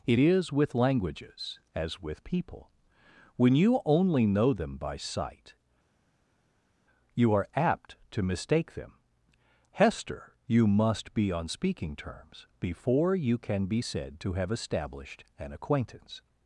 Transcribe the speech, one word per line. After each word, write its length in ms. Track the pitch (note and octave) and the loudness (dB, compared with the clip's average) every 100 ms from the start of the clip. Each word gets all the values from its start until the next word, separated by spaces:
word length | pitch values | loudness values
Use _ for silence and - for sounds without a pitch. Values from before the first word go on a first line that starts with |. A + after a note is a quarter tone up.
It 140 | - A#2 | 2 4
is 360 | D3+ F#3+ E3+ | 4 2 0
with 220 | C#3 D3 | -2 0
languages 840 | B2 B2+ C3+ F2 D2 - - - - _ | 2 2 2 -2 -6 -16 -14 -14 -14 _
as 260 | E2+ E2 - | -6 -6 -6
with 220 | D#2 D2+ | -10 -10
people, 480 | - F3+ - - - _ _ _ _ - - - | -4 -6 -4 -16 -20 _ _ _ _ -20 -18 2
when 180 | B2 | 4
you 260 | C3+ G#3 B3+ | 6 4 2
only 420 | - D3+ F#3+ D3 G#2+ | 2 2 4 4 4
know 260 | G2 B2 | 4 2
them 240 | A#2+ D2 C2+ | 0 -6 -6
by 200 | C#2+ C#2+ | -8 -8
sight, 580 | - - C#2+ - - _ _ _ _ _ _ _ _ _ _ _ _ _ _ _ _ | -8 -8 -8 -10 -20 _ _ _ _ _ _ _ _ _ _ _ _ _ _ _ _
you 180 | - A#2 | 0 4
are 140 | G#2 F#2+ | 2 0
apt 420 | - D#3+ G2 - - _ | -2 0 -2 -6 -20 _
to 120 | - | -4
mistake 520 | F#2 F2+ - D#3 D#3+ | -2 -4 0 -2 -2
them; 240 | - C2 _ _ _ _ _ _ _ _ | -12 -14 _ _ _ _ _ _ _ _
hester 640 | - A3 - - - - _ - | 2 2 2 -10 -12 -14 _ 0
you 200 | A#2 A2 | 4 4
must 480 | G2+ A2 G#2+ - | 4 2 0 -4
be 180 | - G2+ | -2 0
on 160 | E2+ E2 | 0 -4
speaking 480 | - F#3+ F#3 E2 - | -4 -4 -4 -8 -10
terms 500 | - - - - - _ | -14 -16 -20 -20 -20 _
before 540 | - - - C3 F3 | -6 -4 0 2 2
you 240 | F#3+ B2 A#2+ | 0 0 -2
can 280 | - G2+ F#2+ | -2 -2 0
be 140 | A2 | -2
said 420 | - F2 C#2 D2 | -2 -6 -8 -8
to 140 | G2 | -4
have 180 | F2+ F2+ | -4 -4
established 720 | A2+ - F2+ D2 C#2 - - - _ | -4 -4 -6 -6 -10 -16 -20 -20 _
an 140 | C#2+ | -12
acquaintance. 680 | C#2+ - C#3+ A2+ - - - _ _ | -12 -2 0 -2 -10 -20 -20 _ _